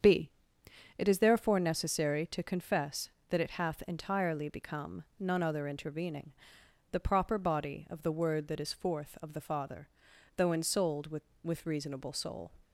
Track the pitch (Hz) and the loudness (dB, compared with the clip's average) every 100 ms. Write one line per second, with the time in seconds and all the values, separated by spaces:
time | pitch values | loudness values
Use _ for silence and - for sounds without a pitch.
0 | 208 180 156 _ _ _ - - - - | 10 8 2 _ _ _ -20 -20 -16 0
1 | 202 190 220 233 - 196 170 160 160 - | 2 6 6 6 4 4 2 0 -2 0
2 | 147 147 165 - 175 180 - 185 143 - | 0 0 -2 -6 -4 -4 0 -2 0 -6
3 | - _ _ 175 165 - 170 156 - 165 | -10 _ _ 0 0 -2 -4 -4 -8 -8
4 | - 196 180 156 147 - - 151 156 170 | -2 0 0 -2 -6 -8 -8 -8 -6 -10
5 | - _ 185 180 165 151 143 143 151 151 | -14 _ -2 0 0 0 -4 -6 -8 -6
6 | 175 147 151 - - - - _ _ 180 | -6 -6 -12 -20 -20 -20 -20 _ _ -4
7 | - 196 180 214 180 156 143 143 - 165 | 2 2 2 0 2 0 -2 -10 -10 -4
8 | 165 156 165 156 151 151 147 - 185 156 | -2 2 2 0 -2 -4 -4 -4 -4 -4
9 | 143 - 151 151 - 151 139 104 147 _ | -6 -12 -10 -10 -4 -4 -4 -10 -14 _
10 | - - - - 180 165 160 208 175 147 | -20 -20 -12 0 2 2 0 2 2 0
11 | 151 151 _ _ 165 165 165 151 139 139 | -6 -10 _ _ -4 -4 -2 -4 -4 -8
12 | 135 - - - 85 - _ | -6 -6 -6 -8 -12 -16 _